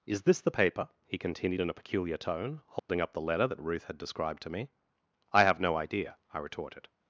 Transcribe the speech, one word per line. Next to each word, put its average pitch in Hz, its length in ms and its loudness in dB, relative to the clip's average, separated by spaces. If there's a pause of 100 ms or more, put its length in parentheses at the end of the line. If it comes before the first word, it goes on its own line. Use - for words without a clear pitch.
"Is 104 160 -2
this 180 180 6
the - 80 0
paper?" 101 400 2 (160)
he - 140 -6
continued 92 420 -2
in 87 100 0
a 82 40 -4
peculiar 85 440 -4
tone, 107 500 -6
holding - 340 -4
up 85 140 -4
the 80 60 -4
letter 82 280 0
that 127 120 -6
Ruth 82 260 -4
had - 120 -10
described - 460 -6
to 82 80 -12
me. 101 180 -6 (640)
"I 101 120 10
have 95 140 6
no 87 200 2
idea," 80 400 -4 (160)
I 87 40 -4
retorted. 73 500 -10 (220)